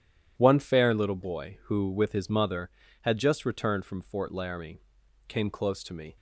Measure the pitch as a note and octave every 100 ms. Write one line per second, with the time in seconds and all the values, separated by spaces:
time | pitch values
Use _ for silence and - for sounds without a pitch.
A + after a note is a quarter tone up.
0 | _ _ _ - B2+ C#3+ - C3 A#2+ G#2+
1 | G2+ F#2+ F#2 E2 D2+ G2+ - G#2 G2 F#2+
2 | G#2+ G#2 F2+ G#2+ G#2 F2+ F2 _ _ _
3 | A#2+ A2+ C#3 D3+ B2+ - A2+ G2+ - F#2+
4 | - G2+ F#2 F#2 F2+ F2 D#2+ - _ _
5 | _ _ - A2+ G#2 - G2+ F#2+ - E2+
6 | D#2 -